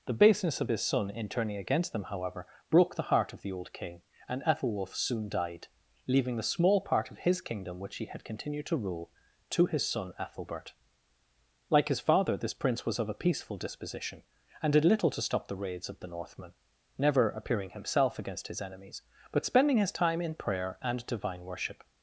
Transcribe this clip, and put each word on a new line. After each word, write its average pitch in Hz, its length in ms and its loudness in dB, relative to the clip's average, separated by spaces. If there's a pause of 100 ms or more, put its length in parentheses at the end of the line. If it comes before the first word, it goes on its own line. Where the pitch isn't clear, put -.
The 127 60 -2
baseness 202 480 6
of 123 100 0
his 113 120 0
son 107 280 0
in 110 180 -4
turning 110 300 -2
against 135 340 0
them, 101 140 -4
however, 92 420 -6 (220)
broke 175 260 6
the - 140 -4
heart 117 240 2
of 113 80 -14
the 98 100 -4
old 90 220 -6
king. 87 280 -10 (260)
And 131 160 -4
Ethelwulf 110 520 0
soon 110 320 -2
died, 87 400 -4 (400)
leaving 127 300 2
the 110 60 -2
small 190 380 2
part 117 300 0
of - 80 -16
his 180 220 2
kingdom 92 380 -6
which 98 180 -8
he 110 80 -4
had - 180 -12
continued 147 440 -6
to 160 100 2
rule 90 340 -2 (400)
to 175 140 4
his - 220 -2
son, 92 320 -4
Ethelbert. 87 540 -8 (960)
Like 151 200 4
his 160 100 2
father, 156 380 4
this - 160 -4
prince - 320 -2
was 117 140 0
of 107 100 -2
a 107 60 -4
peaceful - 420 -2
disposition, - 640 -8 (380)
and 147 120 2
did 147 120 8
little 190 240 6
to - 120 -2
stop - 260 -2
the 101 80 -4
raids 92 340 -6
of 95 100 -10
the - 80 -10
Northmen, 87 460 -8 (440)
never 135 320 4
appearing 104 420 -2
himself 123 480 0
against 95 280 -8
his - 140 -8
enemies, 95 400 -12 (300)
but - 140 0
spending 269 320 4
his 202 140 2
time 165 300 0
in 160 140 -4
prayer 92 460 -2
and 123 240 -2
divine 95 380 -4
worship. - 400 -8 (200)